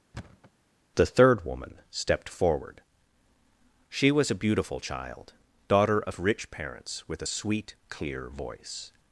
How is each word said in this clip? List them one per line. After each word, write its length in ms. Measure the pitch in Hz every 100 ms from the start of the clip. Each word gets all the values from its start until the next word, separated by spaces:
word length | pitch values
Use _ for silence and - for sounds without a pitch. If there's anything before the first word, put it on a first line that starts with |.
| _ - - - - _ _ _ _
The 100 | -
third 400 | 85 - 127 117
woman 360 | 82 64 - - _
stepped 380 | - - 73 -
forward. 500 | - 90 73 - - _ _ _ _ _ _ _ _ _ _ _
She 240 | - 139
was 180 | 147 139
a 40 |
beautiful 440 | 95 107 101 - 65
child, 540 | - 67 64 60 - _ _ _ _
daughter 320 | 101 104 107
of 220 | 95 95
rich 300 | 92 117 -
parents, 520 | - 71 58 - - -
with 120 | 80
a 60 |
sweet, 500 | - - 104 107 - - _
clear 400 | - 78 65 64
voice. 640 | 71 62 57 - - - _ _